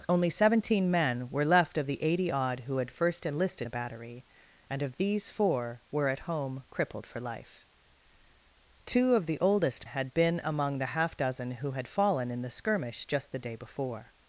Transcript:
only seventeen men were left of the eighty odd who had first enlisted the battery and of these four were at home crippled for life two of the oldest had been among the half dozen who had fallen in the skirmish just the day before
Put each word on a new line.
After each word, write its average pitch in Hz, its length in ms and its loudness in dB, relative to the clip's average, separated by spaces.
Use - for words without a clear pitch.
only 175 200 4
seventeen 214 600 4
men 127 400 2
were 139 160 0
left 170 320 4
of 143 80 0
the 139 160 -4
eighty 170 300 2
odd 127 300 0
who 131 160 -4
had 127 120 -2
first - 360 -2
enlisted 151 420 -2
the 110 60 -4
battery 120 560 -8
and 139 120 -2
of 135 160 -4
these 202 320 0
four 123 520 0
were 147 180 2
at - 180 -4
home 135 420 -4
crippled - 360 -4
for - 140 -8
life 117 460 -10
two 247 300 4
of 180 100 2
the 156 140 -2
oldest 185 480 2
had 135 320 -6
been 165 300 4
among 143 340 0
the 131 80 -2
half 160 300 -2
dozen 127 360 -2
who 131 200 -4
had 131 160 -6
fallen 151 420 2
in 123 120 -4
the 127 80 -4
skirmish 165 560 -2
just - 260 -2
the 131 60 -4
day 117 180 -6
before 117 580 -6